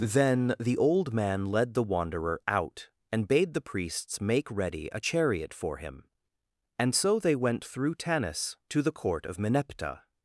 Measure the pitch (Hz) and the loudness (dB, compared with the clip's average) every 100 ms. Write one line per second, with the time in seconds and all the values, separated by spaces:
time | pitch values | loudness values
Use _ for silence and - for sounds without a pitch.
0 | 107 123 135 127 123 - 120 123 139 180 | 2 4 4 4 2 0 0 4 4 4
1 | 151 113 101 98 98 107 120 117 107 90 | 2 0 0 0 2 2 2 0 2 0
2 | 85 82 82 82 - 101 80 - - _ | 0 -2 -2 -2 0 0 -2 -8 -20 _
3 | _ 113 101 139 185 151 - 101 87 - | _ -2 2 2 2 -2 -4 -4 -4 -6
4 | - - 101 123 - 101 92 80 78 110 | -8 -4 0 0 0 -2 -2 -4 -8 -6
5 | - 165 156 92 76 - 85 67 73 67 | -2 0 0 0 -4 -6 -6 -4 -10 -12
6 | _ _ _ _ _ _ _ - 123 - | _ _ _ _ _ _ _ -2 0 2
7 | 196 220 185 139 123 120 - 123 143 165 | 2 2 2 2 2 0 -4 -4 -2 -2
8 | 170 160 90 80 - - _ 143 147 - | -2 0 0 -4 -8 -10 _ 0 0 0
9 | 101 80 - 90 104 135 139 - 76 65 | -2 -2 -4 -4 0 0 -2 -6 -8 -8
10 | _ _ | _ _